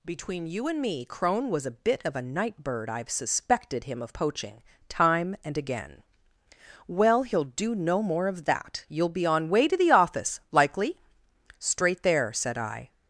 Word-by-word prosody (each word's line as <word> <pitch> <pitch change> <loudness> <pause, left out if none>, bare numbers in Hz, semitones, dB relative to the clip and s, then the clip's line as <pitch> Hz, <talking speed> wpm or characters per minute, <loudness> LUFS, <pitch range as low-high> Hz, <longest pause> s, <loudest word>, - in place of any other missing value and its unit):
Between 170 0 -7
you 210 - -5
and 325 -3 -2
me, 170 - -3
Crone 190 - -1
was 150 -7 -2
a 130 - -5
bit 120 +1 -1
of - - -3
a 130 - -3
night 175 - -4
bird 115 -5 -5
I've 115 +1 -7
suspected 235 - 0
him 125 -2 -8
of 120 - -11
poaching, 115 -9 -5 0.3
time 170 +3 +3
and 150 -1 -7
again. 130 -7 -6 0.8
Well, 225 +6 +5
he'll 240 -10 0
do 195 - -3
no 180 0 0
more 180 -1 0
of 180 -5 -5
that! - - -2
You'll 170 +3 0
be 175 +1 -3
on 160 -1 +2
way 235 +10 +6
to 375 - +2
the 360 -3 +4
office, 180 -9 +5
likely?" 175 - +3 0.6
"Straight 180 0 +1
there," 155 - +3
said 120 0 -2
I. 110 -1 -7
170 Hz, 180 wpm, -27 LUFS, 130-200 Hz, 0.8 s, way